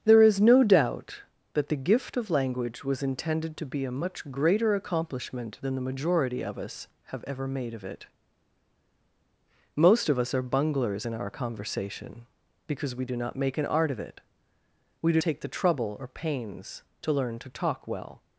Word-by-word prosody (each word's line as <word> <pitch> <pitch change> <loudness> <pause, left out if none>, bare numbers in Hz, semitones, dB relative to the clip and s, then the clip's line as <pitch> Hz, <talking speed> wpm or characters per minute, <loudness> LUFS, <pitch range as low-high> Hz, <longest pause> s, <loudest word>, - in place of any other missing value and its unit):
There 220 0 +10
is 210 -2 +7
no 245 +5 +9
doubt 180 - +3 0.3
that 145 -1 0
the 150 - +1
gift 200 - +1
of 220 -6 -2
language 125 -5 -1
was 135 0 -2
intended 155 +4 -2
to 160 - -6
be 135 +1 -3
a 130 - -5
much 170 +9 -4
greater 185 - +3
accomplishment 150 - -4
than 135 -1 -2
the 130 -1 -3
majority 135 -1 0
of - - -6
us - - -8 0.2
have - - -8
ever 135 -1 -4
made 130 -4 -4
of 105 - -12
it. 95 +1 -10 1.7
Most 175 +6 +6
of 145 - +3
us 125 0 -1
are 130 - +2
bunglers 130 -5 0
in 120 - -3
our 115 +1 -5
conversation, 115 -1 -6 0.4
because 140 -3 -4
we 130 - -3
do 125 0 -5
not 120 +1 -4
make 135 0 -1
an 150 - +1
art 160 0 +2
of 130 - -4
it; - - -10 0.8
we 165 0 +4
do 160 - +4
take 160 -3 -1
the - - -7
trouble 120 - 0
or 135 - -8
pains 130 - -6 0.2
to 155 - -1
learn 130 -5 -1
to 130 - -13
talk 125 - -3
well. - - -8
135 Hz, 185 wpm, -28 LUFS, 125-160 Hz, 1.7 s, There